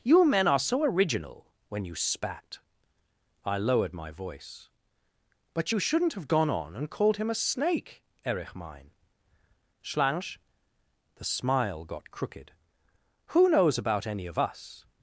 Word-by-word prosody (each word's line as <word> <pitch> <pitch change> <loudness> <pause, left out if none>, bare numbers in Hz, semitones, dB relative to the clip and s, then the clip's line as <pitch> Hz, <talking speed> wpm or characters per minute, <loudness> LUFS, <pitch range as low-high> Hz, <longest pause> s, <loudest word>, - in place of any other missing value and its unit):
"You 345 +8 +8
men 195 - +5
are 140 -5 +5
so 255 - +1
original 190 - 0 0.2
when 105 -1 -5
you 85 - -10
spat." 75 - -3 0.9
I 100 0 -1
lowered 115 -1 +1
my 80 -3 -9
voice. 80 -2 -12 0.9
"But 165 +4 -1
you 220 -3 +1
shouldn't 330 - +2
have 180 -8 -10
gone 155 -1 +4
on 80 - -4
and 150 +4 -5
called 210 +4 +2
him 215 +2 -2
a 230 - -1
Snake, 280 +8 -1 0.2
Erich - - -4
mine." - - -14 0.9
"Schlange?" 150 +5 -1 0.8
The - - -13
smile - - 0
got - - -11
crooked. - - -9 0.8
"Who 365 +2 +8
knows 175 - +5
about 110 -1 -1
any 100 -4 -5
of 85 -2 -7
us? - - -4
155 Hz, 145 wpm, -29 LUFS, -, 0.9 s, You